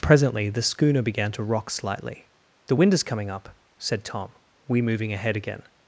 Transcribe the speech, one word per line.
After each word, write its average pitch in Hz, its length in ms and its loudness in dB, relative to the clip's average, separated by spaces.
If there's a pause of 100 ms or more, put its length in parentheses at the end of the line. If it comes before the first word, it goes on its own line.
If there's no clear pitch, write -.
Presently 127 480 4
the 107 120 -2
schooner 143 400 2
began 107 320 -2
to - 100 -6
rock 110 260 -2
slightly. 101 580 -8 (400)
"The 131 80 4
wind 180 200 6
is 175 100 2
coming 104 260 -4
up," 95 260 -10 (220)
said - 280 -4
Tom. 98 260 -8 (360)
"We 123 140 2
moving 110 320 0
ahead 104 240 -2
again." 101 260 -8 (240)